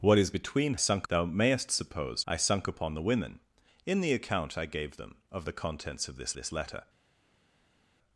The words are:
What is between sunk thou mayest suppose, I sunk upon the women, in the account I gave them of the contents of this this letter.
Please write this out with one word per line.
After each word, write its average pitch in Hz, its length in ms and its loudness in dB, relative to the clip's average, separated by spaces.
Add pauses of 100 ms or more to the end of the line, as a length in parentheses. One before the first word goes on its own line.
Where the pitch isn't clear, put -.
What 104 160 8
is 95 140 6
between 139 460 0
sunk 98 320 0
thou 87 160 4
mayest 110 480 2
suppose, 69 540 -4
I 85 100 -2
sunk 95 320 0
upon 80 240 -4
the 78 80 -4
women, 87 400 0 (460)
in 190 160 0
the 160 100 2
account 90 460 -2
I 80 80 -2
gave 76 320 -6
them - 180 -14 (160)
of 85 140 -8
the 87 60 -4
contents 78 560 -6
of 67 80 -14
this 64 200 -8
this 65 200 -8
letter. 78 320 -6 (1300)